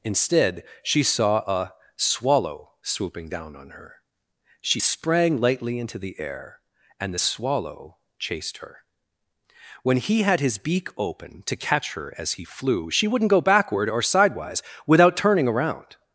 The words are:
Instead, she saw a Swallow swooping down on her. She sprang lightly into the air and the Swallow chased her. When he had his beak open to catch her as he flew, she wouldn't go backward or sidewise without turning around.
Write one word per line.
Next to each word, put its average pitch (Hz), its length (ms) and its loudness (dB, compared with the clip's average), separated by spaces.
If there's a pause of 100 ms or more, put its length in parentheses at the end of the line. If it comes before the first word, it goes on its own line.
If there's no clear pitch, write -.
Instead, 107 600 0 (200)
she 151 200 0
saw 107 360 2
a 95 340 -2 (220)
Swallow 110 760 0 (100)
swooping 85 480 -6
down 80 260 -10
on 69 160 -18
her. - 260 -18 (600)
She - 200 -2
sprang 165 640 0
lightly 120 380 0
into 113 200 -8
the 95 200 -8
air 69 420 -10 (400)
and 95 120 -4
the 87 60 -4
Swallow 92 840 -4 (200)
chased - 400 -8
her. 78 260 -18 (1000)
When 131 160 4
he 214 240 2
had 185 180 2
his 131 180 0
beak 180 300 -2 (100)
open 87 480 -8
to - 100 -4
catch - 380 -2
her 71 240 -10
as - 160 -6
he 90 100 -10
flew, 92 460 -2
she - 160 0
wouldn't 220 240 2
go 190 100 6
backward 147 480 2
or 110 140 -2
sidewise 95 600 0 (240)
without 175 300 8
turning 190 320 4
around. 120 480 -2 (180)